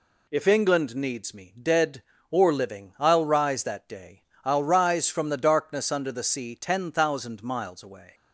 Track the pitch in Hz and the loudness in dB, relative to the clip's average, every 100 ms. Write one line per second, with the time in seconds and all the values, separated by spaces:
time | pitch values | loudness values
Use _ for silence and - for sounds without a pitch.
0 | _ _ _ 147 185 214 196 175 139 123 | _ _ _ 0 2 4 4 2 0 -4
1 | 139 120 - 101 90 104 120 165 160 131 | -6 -6 -12 -16 -20 -8 0 2 2 -4
2 | _ _ _ 170 185 143 120 101 98 - | _ _ _ 4 4 4 -2 -6 -16 0
3 | 147 170 151 151 147 131 123 101 _ 101 | 4 4 4 2 2 -2 -6 -10 _ -14
4 | 87 95 _ _ 131 147 143 180 175 170 | -14 -20 _ _ -2 -2 2 4 4 0
5 | - - 151 143 156 156 - 143 - 143 | -2 -4 -4 0 2 2 0 -8 -4 -4
6 | 135 120 - 147 120 117 - 190 175 160 | -4 -6 -6 -6 -8 -10 -4 -4 -2 0
7 | 156 139 117 110 117 127 98 90 101 95 | 0 -2 -6 -10 -6 -6 -6 -12 -18 -20
8 | 95 _ _ | -20 _ _